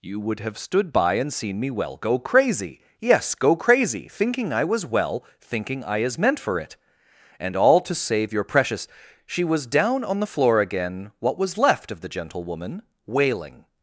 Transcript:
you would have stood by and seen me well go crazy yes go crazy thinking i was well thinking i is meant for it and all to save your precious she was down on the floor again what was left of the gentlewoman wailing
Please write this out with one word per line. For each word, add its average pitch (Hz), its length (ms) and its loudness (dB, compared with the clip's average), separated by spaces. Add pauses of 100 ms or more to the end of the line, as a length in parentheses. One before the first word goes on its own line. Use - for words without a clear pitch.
you 98 160 -8
would 107 200 -4
have 107 180 -8
stood 185 340 -2
by 90 220 4
and 135 180 0
seen 101 280 -4
me 131 100 -2
well 85 280 -4
go 117 200 0
crazy 143 640 0 (180)
yes 220 360 2
go 151 200 4
crazy 165 520 2
thinking 233 440 -2
i 117 120 0
was 196 200 -2
well 104 400 -2 (160)
thinking 123 440 -6
i 104 160 -2
is 120 180 -2
meant 240 220 0
for 92 200 -2
it 78 160 -10 (640)
and 90 160 -4
all 127 260 6
to 180 120 -8
save 110 400 -2
your 104 100 0
precious - 440 0 (400)
she - 160 -2
was 160 240 0
down 208 360 2
on 196 160 -2
the 208 60 0
floor 123 380 4
again 92 580 -4
what 127 180 0
was 180 200 -2
left 226 340 2
of 92 80 -8
the 90 80 -10
gentlewoman 87 760 -8 (240)
wailing 113 580 -2 (180)